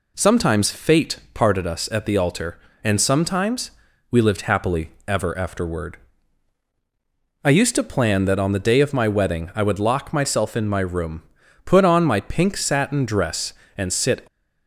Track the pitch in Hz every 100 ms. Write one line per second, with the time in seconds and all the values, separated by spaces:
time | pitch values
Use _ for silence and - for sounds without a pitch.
0 | _ - 196 233 165 107 98 - - 160
1 | - - - - 110 95 87 82 - 110
2 | 110 101 87 - 82 - _ _ 110 104
3 | - 139 170 185 202 247 - _ _ _
4 | _ 120 110 95 - 101 95 85 80 _
5 | - 98 87 87 90 - 85 82 80 -
6 | _ _ _ _ _ _ _ _ _ _
7 | _ _ _ _ 147 156 247 - - -
8 | 113 98 95 98 98 101 110 127 143 135
9 | 110 104 92 82 82 110 104 95 107 135
10 | - 151 139 120 107 120 107 101 92 87
11 | 82 78 _ _ _ _ - 185 190 170
12 | 165 104 - - 190 190 - 139 139 143
13 | 123 107 82 - - - _ - 92 -
14 | - 113 - _ _ _